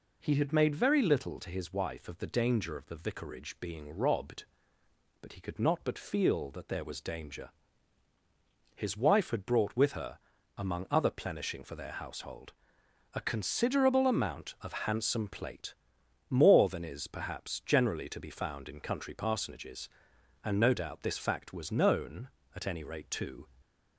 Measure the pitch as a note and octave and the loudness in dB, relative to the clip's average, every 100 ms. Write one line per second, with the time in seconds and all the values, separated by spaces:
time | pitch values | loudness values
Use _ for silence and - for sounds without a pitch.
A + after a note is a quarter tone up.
0 | _ _ - C#3+ C#3+ D#3 D#3 D3 B3 D4 | _ _ 0 2 4 4 4 4 4 4
1 | G#3 C#3+ F2+ C#2+ - F#2 E2+ G2 F2+ B1+ | 6 4 2 -8 -4 -4 -2 -2 -2 -4
2 | - E2+ D#2+ A#2+ A#2+ A#2 F2 D2 - E2 | -10 -8 -2 0 2 2 0 -8 -8 -6
3 | F#2+ - D#2 B1+ - - E2+ D#2+ D2 E2 | -6 -6 -8 -8 -10 -8 -8 -6 -8 -2
4 | C3+ C#2+ C2+ - - _ _ _ _ _ | 0 0 -4 -14 -18 _ _ _ _ _
5 | _ _ - - - - B2 F3 - - | _ _ -16 -10 -10 0 0 2 -4 -6
6 | - G3+ F3+ F2 C#2+ F2 - F2+ D2+ D2 | -4 2 2 2 -2 -10 -6 -4 -4 -6
7 | - E2 D2+ C#2+ C2 _ _ _ _ _ | -6 -6 -8 -10 -14 _ _ _ _ _
8 | _ _ _ _ _ _ _ - G2+ G#2 | _ _ _ _ _ _ _ -6 -6 2
9 | C3 G#3 - G#2+ F#2+ A#2+ G#2 - C#3 - | 4 4 2 -4 2 2 2 2 2 2
10 | B1 - _ _ _ - G2 F2 F#2 D3+ | -8 -10 _ _ _ -6 -2 -2 2 2
11 | C#3 - F#2 D#2 - C#2 - D2+ C#2+ D2 | 2 0 -6 -4 -6 -8 -10 -10 -8 -8
12 | C#2+ - D2+ A#1+ B1 _ _ _ _ _ | -8 -10 -10 -12 -14 _ _ _ _ _
13 | _ C3 - A2 - - B3 C#4 C4 C4 | _ -6 -2 -2 -2 2 2 6 6 6
14 | C4 G#3 G2 E2 - - - - - A2 | 4 2 0 -2 -12 -10 -8 -4 0 0
15 | - A#2 G#2 - D2 A#1 - - _ _ | 0 -2 -2 -6 -8 -8 -14 -16 _ _
16 | _ _ _ B2 E3+ E3+ G2 E2+ E2+ D2 | _ _ _ 8 10 10 8 2 -6 -8
17 | - - D#2 C#2+ - - - C3+ B2 D#2+ | -8 -6 -6 -6 -8 -8 2 4 4 0
18 | D2 - D#2 - E2 C#2+ C#2 D2 - E2 | -6 -8 -10 -6 -6 -6 -10 -10 -6 -4
19 | - D#2+ A2 G#2+ - B1 C2+ C2 - _ | -6 -4 -2 -2 -4 -8 -12 -10 -14 _
20 | _ _ _ _ G#2+ G2+ A#2 B2 D#2+ D2+ | _ _ _ _ 0 4 4 4 -2 -4
21 | G2 - - E2 - F2 D#2 A2 F#3+ F#2 | -4 -2 -2 -2 -4 -8 -4 2 2 2
22 | C2+ E2 C3 _ _ - G2 E2+ C#2+ D#2+ | -2 -10 -12 _ _ -6 -4 -4 -6 -8
23 | - - - B1+ - - _ _ _ | -6 -6 -6 -8 -16 -20 _ _ _